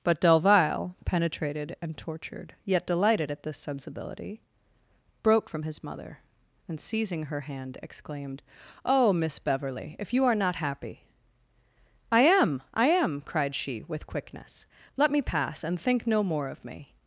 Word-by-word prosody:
But 170 -4 +2
Delvile, 180 +1 +5
penetrated 155 -3 -2
and 160 -2 -6
tortured, 160 0 -10
yet 185 -4 +1
delighted 180 -2 +2
at 145 - -7
this 155 -2 -6
sensibility, 145 +8 -9 0.8
broke 220 0 +4
from 155 -1 -7
his 155 -1 -6
mother, - - -11 0.5
and 160 -2 -7
seizing 210 -8 -2
her 145 -1 -5
hand, 135 -2 -9
exclaimed, 140 -2 -10 0.4
"Oh 255 -5 +5
Miss 160 -4 -1
Beverley, 135 +2 -3
if 205 +1 -8
you 260 +2 +4
are 245 -3 +4
not 185 -4 +1
happy" 140 -3 -5 1.1
"I 230 - +7
am! 255 - +6
I 230 +2 +4
am!" 230 - +2
cried 140 -2 -2
she, 125 -7 -4
with 155 -2 -6
quickness; - - -10 0.3
"let 295 +2 +4
me 295 0 +3
pass, 155 - -2
and 170 +2 -2
think 250 -2 +1
no 215 -2 +3
more 155 -8 -2
of - - -12
me." - - -14
165 Hz, 155 wpm, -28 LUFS, 145-215 Hz, 1.1 s, I